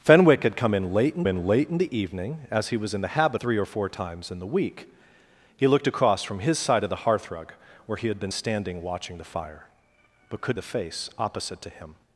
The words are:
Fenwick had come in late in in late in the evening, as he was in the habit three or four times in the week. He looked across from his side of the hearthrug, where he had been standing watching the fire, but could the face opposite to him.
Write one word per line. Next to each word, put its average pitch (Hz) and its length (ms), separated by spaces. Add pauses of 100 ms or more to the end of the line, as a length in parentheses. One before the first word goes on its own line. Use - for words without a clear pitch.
Fenwick 156 380
had 113 140
come 110 180
in 95 200
late 123 220
in 175 100
in 92 200
late 117 220
in 170 100
the 170 180
evening, 101 520
as 107 200
he 120 80
was 104 180
in 98 60
the 95 80
habit 147 320
three 120 160
or 101 80
four 98 240
times 87 420
in 90 80
the 92 80
week. 139 400 (720)
He 135 100
looked 139 200
across 117 360
from 101 160
his 151 180
side 110 280
of 95 40
the 90 140
hearthrug, 95 460 (360)
where 107 120
he 117 100
had 101 140
been 98 100
standing 95 540
watching 90 340
the 85 60
fire, 78 420 (640)
but - 120
could 113 180
the 101 100
face - 560
opposite 104 440
to - 60
him. 78 280 (200)